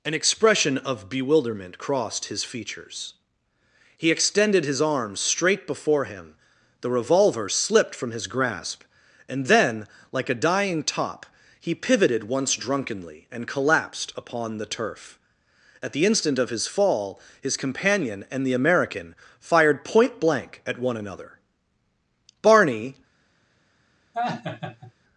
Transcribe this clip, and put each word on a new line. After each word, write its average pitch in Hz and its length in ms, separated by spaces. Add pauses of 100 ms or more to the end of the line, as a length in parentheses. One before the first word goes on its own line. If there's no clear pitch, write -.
An 151 120
expression 160 640
of 110 300
bewilderment 123 680
crossed 123 480
his 104 180
features. - 680 (840)
He 160 140
extended 190 560
his 139 160
arms 127 380
straight - 480
before 147 380
him, 85 280 (480)
the 127 80
revolver 123 640
slipped - 440
from 120 180
his 113 140
grasp, 113 580 (440)
and 131 200
then 127 380 (240)
like 131 200
a 120 140
dying 180 400
top - 420 (340)
he 165 140
pivoted 143 560
once 135 260
drunkenly 101 760
and 120 160
collapsed 139 720
upon 113 400
the 107 80
turf. - 540 (640)
At 127 100
the 147 140
instant 165 320
of 123 100
his 113 180
fall 117 540 (220)
his - 160
companion 135 720
and 135 160
the 127 80
American 123 600 (240)
fired 156 460
point - 340
blank 139 480
at 120 140
one 123 160
another. 101 360 (1120)
Barney 139 540 (2250)